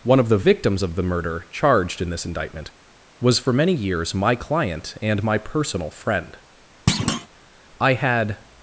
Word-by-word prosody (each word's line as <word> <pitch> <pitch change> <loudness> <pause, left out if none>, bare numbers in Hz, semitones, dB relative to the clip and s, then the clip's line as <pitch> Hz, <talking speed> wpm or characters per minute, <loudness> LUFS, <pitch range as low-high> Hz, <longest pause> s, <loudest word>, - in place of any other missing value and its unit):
One 130 +3 +6
of 120 -3 +2
the 110 - +6
victims 160 - +3
of 85 -4 -3
the 95 - -1
murder 85 -2 -3
charged 90 +1 +2
in 95 - -3
this 85 -1 -5
indictment 85 -1 -8 0.5
was 125 -1 +5
for 130 +1 0
many 155 +9 +4
years 90 - -2
my 100 +6 +3
client 120 - -3
and 105 -1 0
my 110 -1 +1
personal 150 +7 -3
friend. - - -4 1.4
I 130 +2 +5
had 115 -6 -1
110 Hz, 160 wpm, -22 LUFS, 90-130 Hz, 1.4 s, One